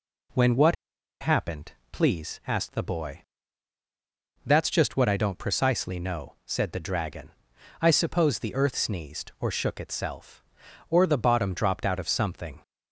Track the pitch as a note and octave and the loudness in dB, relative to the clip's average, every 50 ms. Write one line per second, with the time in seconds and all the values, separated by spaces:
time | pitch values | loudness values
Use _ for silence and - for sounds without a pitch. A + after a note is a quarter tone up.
0 | _ _ _ _ _ _ _ C3 B2 B2 A#2+ B2 D3 D#3+ - _ _ _ _ _ | _ _ _ _ _ _ _ 4 4 4 6 6 6 4 4 _ _ _ _ _
1 | _ _ _ _ - D#3 D#3 A#2+ - - D#2+ D2 D2 - - _ _ _ - - | _ _ _ _ 0 2 2 2 2 -2 -8 -8 -10 -16 -20 _ _ _ -2 2
2 | E3+ C#3 F#2+ D#2+ D#2 - - - _ - A#2+ G2 - - - B2 F2 - F#2 E2 | 2 2 2 0 -6 -10 -12 -12 _ -4 -4 -4 -4 -4 -6 -6 -4 -2 -4 -4
3 | D#2+ D2 C#2+ - _ _ _ _ _ _ _ _ _ _ _ _ _ _ _ _ | -4 -8 -10 -12 _ _ _ _ _ _ _ _ _ _ _ _ _ _ _ _
4 | _ _ _ _ _ _ _ _ _ A#2 C#3+ D#3+ - - - F3+ D3+ - - - | _ _ _ _ _ _ _ _ _ 2 2 2 2 2 2 2 2 2 2 2
5 | B2+ G#2+ G2+ F#2+ G#2+ G2+ F#2 _ - G#2 - - C3+ C3 B2+ - - - F#2 F2 | 2 2 2 2 0 -2 -2 _ -4 -4 -2 0 0 0 0 0 -4 -6 -6 -4
6 | F2 F#2 F2 D#2+ C2+ - _ _ _ - - - G#2+ F2 - F#2 E2 - F#2 E2+ | -4 -4 -4 -4 -6 -10 _ _ _ -8 -2 -2 -2 -2 -2 -8 -4 -2 -2 -2
7 | E2 D#2 - C#2+ C2+ C2 _ _ _ _ _ _ - - - - E3 E3+ D#3+ - | -2 -4 -8 -10 -14 -16 _ _ _ _ _ _ -20 -20 -8 2 2 2 4 4
8 | F3 D3+ - F3 E3 D3+ A#2 - - A2 - C3+ C#3 C#3+ - - - - G#2 F2 | 0 0 0 2 2 2 0 -2 -6 -4 -2 0 0 0 0 -2 -4 -4 -4 -6
9 | D#2+ C#2+ D2+ - - - - _ - G#2+ - - - G#2 - - E2+ - - - | -6 -10 -12 -12 -14 -14 -10 _ -4 -4 -4 -2 -4 -4 -4 -4 -10 -8 -6 -6
10 | G2 D#2+ C#2+ C2+ - - - - _ _ _ _ - - - - - _ E3 F3 | -6 -6 -6 -8 -14 -20 -20 -20 _ _ _ _ -20 -20 -20 -20 -8 _ 2 2
11 | F#3 D#3+ D3+ A#2+ G#2 B2 A#2+ A#2 G#2 G2 F#2 - A2 G2 F#2+ - - G2+ F#2 E2+ | 4 4 2 2 2 2 2 2 2 -2 0 0 0 0 0 0 0 -2 -2 -2
12 | E2+ - - - A2+ F#2+ F2 - F2 D#2 D2 D2+ _ _ _ _ _ _ | -2 -4 -2 0 -2 -2 -2 -6 -10 -12 -12 -14 _ _ _ _ _ _